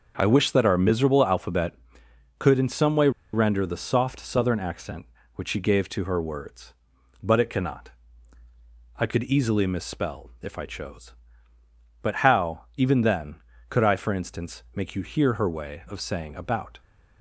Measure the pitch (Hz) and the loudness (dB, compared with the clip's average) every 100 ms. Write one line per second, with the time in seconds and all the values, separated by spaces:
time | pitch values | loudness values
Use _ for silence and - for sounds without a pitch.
0 | _ - 98 135 - 135 110 90 95 113 | _ 0 4 4 4 2 4 4 4 4
1 | 135 139 107 92 - 87 82 _ _ - | 4 4 4 0 0 -2 -2 _ _ -20
2 | - _ _ _ 139 131 131 - 151 151 | -20 _ _ _ 4 4 0 0 2 4
3 | 147 - _ 110 107 98 92 87 - 123 | 2 2 _ 0 2 2 -2 -6 -2 0
4 | 127 - - 127 120 113 92 85 - 90 | 0 -6 -2 0 0 0 -4 -8 -12 -14
5 | - _ _ - - 104 92 101 92 - | -16 _ _ -10 -6 -2 2 2 0 -6
6 | 90 90 80 73 69 - - _ _ _ | -2 -2 -2 -8 -10 -18 -20 _ _ _
7 | _ _ 92 113 120 - 85 62 - - | _ _ 2 2 2 -2 -4 -8 -18 -20
8 | - - - - - - - - - - | -20 -20 -20 -20 -20 -20 -20 -20 -20 -4
9 | 113 110 - 139 117 107 95 90 - - | 0 0 2 0 2 2 2 -2 -6 -6
10 | 85 71 69 - - - 71 - 69 67 | -6 -6 -18 -14 -12 -10 -12 -10 -12 -14
11 | - - - - _ _ _ _ _ _ | -20 -20 -20 -20 _ _ _ _ _ _
12 | 107 - 135 113 85 82 - - 131 135 | -4 2 4 4 0 -8 -14 -2 0 2
13 | 113 92 76 78 _ - - 123 110 95 | 2 0 -6 -16 _ -20 -4 2 2 2
14 | - 98 90 - 85 - - - 95 101 | 0 -4 -6 -10 -12 -14 -12 -8 -6 -6
15 | 87 156 135 107 98 80 71 73 - 101 | -6 0 0 2 -2 -2 -10 -12 -14 -12
16 | - 92 78 80 85 113 - - _ _ | -6 -6 -6 -10 -6 -6 -6 -20 _ _
17 | _ _ | _ _